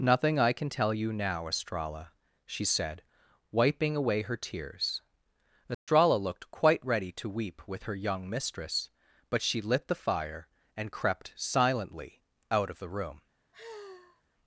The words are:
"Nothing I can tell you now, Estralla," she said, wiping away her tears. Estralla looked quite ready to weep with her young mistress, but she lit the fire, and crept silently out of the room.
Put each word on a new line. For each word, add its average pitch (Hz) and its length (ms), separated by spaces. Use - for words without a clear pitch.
"Nothing 139 360
I 120 120
can 147 160
tell 110 280
you 110 180
now, 95 320
Estralla," 80 640
she - 180
said, - 380
wiping 147 440
away 113 280
her 117 120
tears. - 680
Estralla 156 460
looked 95 340
quite - 340
ready 107 280
to - 180
weep 101 380
with 95 160
her 107 120
young 95 320
mistress, - 640
but 120 140
she - 180
lit 113 280
the 175 120
fire, 80 460
and 107 160
crept - 440
silently 113 880
out 101 220
of 85 80
the 90 100
room. 85 320